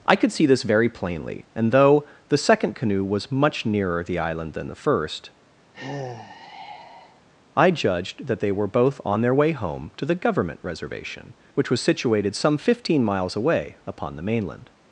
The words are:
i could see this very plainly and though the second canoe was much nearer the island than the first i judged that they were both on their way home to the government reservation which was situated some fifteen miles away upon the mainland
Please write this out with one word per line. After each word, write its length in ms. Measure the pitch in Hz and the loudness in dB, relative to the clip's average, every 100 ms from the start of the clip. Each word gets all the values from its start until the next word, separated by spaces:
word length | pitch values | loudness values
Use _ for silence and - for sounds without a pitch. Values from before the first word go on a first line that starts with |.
i 100 | - | 4
could 160 | 202 247 | 4 2
see 140 | - | 2
this 180 | 151 131 | 4 4
very 260 | 98 107 117 | 4 2 2
plainly 560 | - 92 82 62 50 - | -2 -6 -6 -8 -10 -10
and 180 | - 113 | -2 2
though 340 | 131 139 147 147 - _ | 6 6 6 2 -20 _
the 80 | 143 | 0
second 360 | - 220 - | 4 4 2
canoe 320 | 208 110 98 | -2 0 0
was 260 | 98 104 - | 0 -2 -2
much 360 | 135 147 - 113 | 2 2 2 -2
nearer 360 | 104 98 85 | 0 0 -2
the 140 | 87 85 | -2 -2
island 360 | 82 82 80 | -2 -4 -6
than 180 | 82 73 | -8 -10
the 60 | |
first 560 | - - 113 78 - - _ _ _ _ - 135 143 127 117 107 - - - - - - - - _ _ _ _ - | -4 0 0 -2 -8 -16 _ _ _ _ -14 -10 -8 -10 -12 -16 -20 -20 -18 -18 -18 -20 -20 -20 _ _ _ _ 2
i 140 | 170 | 4
judged 560 | 160 107 90 92 - 139 | 4 -2 -2 -6 -12 -6
that 120 | 104 | -2
they 140 | 104 | 0
were 140 | 98 104 | 0 0
both 340 | 120 127 135 | 2 2 0
on 160 | - 104 | -4 0
their 160 | 120 | 2
way 160 | 135 151 | 2 2
home 400 | 143 95 69 76 - | 0 -6 -6 -10 -8
to 80 | |
the 100 | 143 | -4
government 460 | 175 247 185 90 - | -2 0 -2 -4 -6
reservation 720 | 92 80 71 55 - - - - _ | -10 -8 -10 -10 -12 -14 -18 -20 _
which 140 | - 131 | -2 0
was 120 | 123 | 2
situated 560 | - 165 127 104 101 - | 2 0 2 2 0 0
some 200 | 160 151 | 0 2
fifteen 460 | - 240 - 156 | 0 0 0 2
miles 320 | 110 98 92 | 2 0 -2
away 440 | 104 135 135 73 - | -2 0 0 -4 -12
upon 300 | - - 73 | -14 -10 -10
the 60 | 69 | -6
mainland 500 | 92 113 90 60 - _ _ | -2 -2 -4 -8 -20 _ _